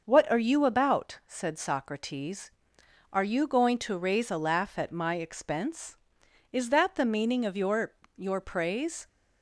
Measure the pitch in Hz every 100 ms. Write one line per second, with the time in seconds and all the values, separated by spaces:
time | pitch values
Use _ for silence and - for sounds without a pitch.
0 | - 277 - 233 226 285 285 226 277 185
1 | - - _ - 170 156 - 139 - 143
2 | - 143 143 196 - _ _ _ _ _
3 | _ 196 196 247 294 254 240 240 - 185
4 | 185 202 226 170 156 170 196 - 147 170
5 | 165 175 165 - - 151 247 - - -
6 | _ _ _ _ _ 254 240 294 359 -
7 | 247 214 226 247 220 190 190 220 196 _
8 | _ - 190 190 - 185 165 214 320 -
9 | - _ _ _